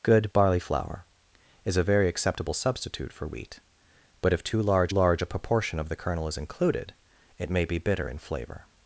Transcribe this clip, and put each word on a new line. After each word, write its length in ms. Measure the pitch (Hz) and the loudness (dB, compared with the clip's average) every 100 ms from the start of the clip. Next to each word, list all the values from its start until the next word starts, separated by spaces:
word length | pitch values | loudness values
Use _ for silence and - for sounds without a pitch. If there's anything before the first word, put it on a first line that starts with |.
Good 300 | - 110 107 | 6 4 4
barley 240 | 101 98 92 | 2 4 2
flour 480 | - 73 - - - _ _ _ _ _ | 0 -4 -4 -10 -14 _ _ _ _ _
is 140 | - 90 | -2 0
a 60 | |
very 240 | 87 101 92 | 4 4 2
acceptable 480 | - 98 - 78 | 2 -2 -2 -4
substitute 580 | 76 131 123 - - 67 | -2 -2 -2 -8 -10 -12
for 140 | - 78 | -10 -10
wheat, 320 | - - - _ _ _ _ _ _ | -10 -12 -18 _ _ _ _ _ _
but 120 | 92 | 2
if 100 | 87 | 2
too 160 | - 110 | 0 0
large 340 | 104 95 90 | 2 2 2
large 360 | 98 90 87 | 4 4 2
a 40 | - | -2
proportion 540 | - - 113 - 80 | -6 0 0 0 -4
of 100 | 78 | -4
the 60 | 80 | -6
kernel 320 | - 85 80 | -4 -4 -4
is 100 | 78 | -6
included, 560 | 76 - 180 - - - _ _ _ - | -10 -2 0 0 -6 -18 _ _ _ -10
it 100 | 90 | -2
may 160 | 90 82 | 0 0
be 140 | 85 | -2
bitter 280 | 104 95 | -2 -2
in 120 | 65 65 | -4 -8
flavor. 500 | - 69 58 - - _ | -8 -8 -8 -14 -18 _